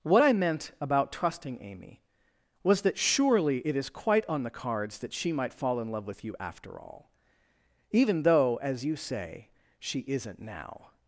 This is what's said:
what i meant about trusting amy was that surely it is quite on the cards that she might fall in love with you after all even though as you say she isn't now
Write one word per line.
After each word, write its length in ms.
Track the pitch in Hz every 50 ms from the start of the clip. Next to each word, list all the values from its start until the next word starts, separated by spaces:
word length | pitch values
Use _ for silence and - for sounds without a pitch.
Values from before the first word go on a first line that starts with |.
| _
what 200 | 147 180 226
i 120 | 294 294
meant 380 | 247 196 185 170 160 151 - - - _
about 300 | 147 135 139 139 139 -
trusting 500 | - - - 165 - - - 139 123 -
amy 420 | - 101 98 90 90 95 98 _ _ _ _ _ _ _ _ _ _ _ _ _
was 200 | _ 175 202 190
that 140 | - 196 -
surely 640 | - - - - - 277 277 240 208 160 147 135 123
it 160 | - 151 139
is 140 | 139 135 -
quite 360 | - - - 220 208 220 -
on 160 | - 156 143
the 80 | 123 117
cards 480 | - - - 123 117 107 104 107 - -
that 140 | - -
she 200 | - - - 175
might 200 | 160 143 127 120
fall 280 | - - 143 127 123 120
in 100 | 113 113
love 160 | 110 110 101
with 160 | 101 98 -
you 120 | - 110 98 -
after 400 | 95 87 82 - - - - -
all 320 | - - - - - _ _ _ _ _ _ _ _ _ _ _ _ _ _ _ _ _
even 320 | - 226 262 220 190 160
though 340 | 143 165 165 151 135 123 117
as 280 | - - 139 131 120 123
you 100 | 151 156
say 540 | 139 - - 131 107 90 82 - 92 - _ _ _ _ _ _ _
she 220 | - - - 131 120
isn't 320 | 135 135 131 113 110 90 -
now 520 | - 110 101 80 64 50 - - - - _ _ _